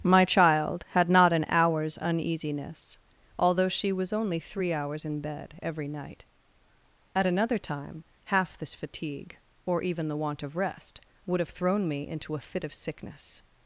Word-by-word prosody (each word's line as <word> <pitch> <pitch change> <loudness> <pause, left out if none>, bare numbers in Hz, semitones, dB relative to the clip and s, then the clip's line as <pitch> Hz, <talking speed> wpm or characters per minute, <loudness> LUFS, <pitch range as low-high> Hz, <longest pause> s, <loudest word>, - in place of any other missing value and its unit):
My 185 0 +8
child 170 -2 +5
had 180 -1 +4
not 180 -1 +9
an 160 -2 +2
hour's 160 -2 +3
uneasiness, 160 -2 -1 0.4
although 185 +1 +4
she 195 +1 0
was 185 0 -2
only 215 -6 -1
three 175 +3 -3
hours 150 0 -4
in 150 -1 -4
bed 150 0 -8
every 155 -3 -5
night. 145 0 -10 0.9
At 190 0 +3
another 215 +6 +2
time 150 +1 -8 0.2
half 190 -5 +1
this 155 - -5
fatigue, 150 -1 -8 0.3
or 175 -2 0
even 170 -3 -2
the 150 - -3
want 150 -1 -3
of 145 +1 -8
rest, 190 +1 -3 0.2
would 180 -1 0
have 170 - -3
thrown 180 +2 0
me 145 -1 -4
into 155 -1 -7
a 155 - -3
fit 185 +6 -7
of 155 - -7
sickness. - - -5
165 Hz, 165 wpm, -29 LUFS, 150-185 Hz, 0.9 s, not